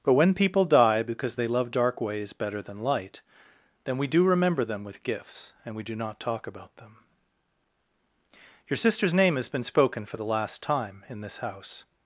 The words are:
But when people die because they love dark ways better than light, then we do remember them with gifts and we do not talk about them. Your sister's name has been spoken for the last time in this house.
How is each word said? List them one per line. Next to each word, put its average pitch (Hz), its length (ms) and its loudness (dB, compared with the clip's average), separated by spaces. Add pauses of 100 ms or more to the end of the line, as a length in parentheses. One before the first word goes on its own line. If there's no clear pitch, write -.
But 135 100 4
when 165 200 6
people 190 320 2
die 117 380 6
because 113 320 -4
they 120 120 -2
love 120 240 0
dark 123 300 0
ways 104 320 -4
better 104 280 -6
than 101 180 -12
light, 110 420 -4 (640)
then 127 120 -4
we 139 100 -2
do 160 160 4
remember 180 420 2
them 107 180 -8
with 98 200 -14
gifts - 500 -8 (120)
and 113 100 -10
we 110 80 -8
do 113 120 -8
not 110 240 -8
talk 113 280 -6
about 95 300 -16
them. 110 200 -20 (1700)
Your 139 100 -2
sister's 208 360 2
name 185 220 4
has 127 140 -4
been 127 140 -4
spoken 123 420 2
for 113 120 -12
the 110 80 -6
last 110 380 -4
time 104 460 -4
in 107 120 -10
this 104 180 -8
house. 98 440 -6 (220)